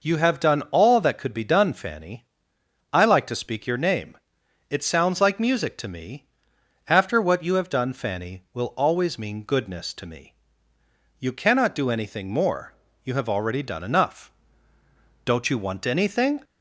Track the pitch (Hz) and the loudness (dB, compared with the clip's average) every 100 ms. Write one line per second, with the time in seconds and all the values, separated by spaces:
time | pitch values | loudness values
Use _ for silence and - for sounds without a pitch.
0 | 151 165 170 160 160 147 - 151 220 240 | 0 2 2 4 2 2 2 6 6 6
1 | 160 120 131 110 107 175 202 - 90 78 | 4 0 -4 -4 2 4 4 0 -8 -10
2 | 80 117 _ _ _ _ _ _ _ 151 | -12 -14 _ _ _ _ _ _ _ 4
3 | 220 170 - 117 - 110 - 123 170 156 | 6 4 2 -8 -6 -6 -4 -2 0 -2
4 | 76 - _ _ _ _ _ 143 - 170 | -6 -20 _ _ _ _ _ -4 0 2
5 | 180 175 196 196 233 262 139 - 104 85 | 2 2 2 2 -2 0 -4 -6 -10 -10
6 | 82 139 _ _ _ _ _ _ - 170 | -12 -14 _ _ _ _ _ _ 2 2
7 | 190 233 180 180 160 185 175 131 123 127 | 4 0 2 0 0 -2 0 -2 -2 -4
8 | 113 90 90 92 _ 123 123 - 143 175 | -6 -6 -8 -12 _ -6 -6 0 0 2
9 | 175 - 107 104 107 135 110 87 - - | -2 -4 -8 -8 -2 -2 -2 -10 -10 -12
10 | 87 78 - _ _ _ _ _ _ _ | -14 -16 -20 _ _ _ _ _ _ _
11 | _ _ 127 127 202 254 233 - 131 113 | _ _ -6 0 2 2 2 0 -2 -2
12 | 104 110 95 120 180 76 - _ _ _ | -4 -8 -4 -2 0 -2 -10 _ _ _
13 | - 127 120 101 107 127 127 82 92 165 | -6 -4 0 0 0 -4 -6 -8 -2 0
14 | 165 - - _ _ _ _ _ _ _ | 0 -4 -20 _ _ _ _ _ _ _
15 | _ _ - 120 123 131 95 98 127 139 | _ _ -2 -2 0 -4 -4 -4 -4 -2
16 | 202 - 262 294 - _ | -2 0 -2 -2 -10 _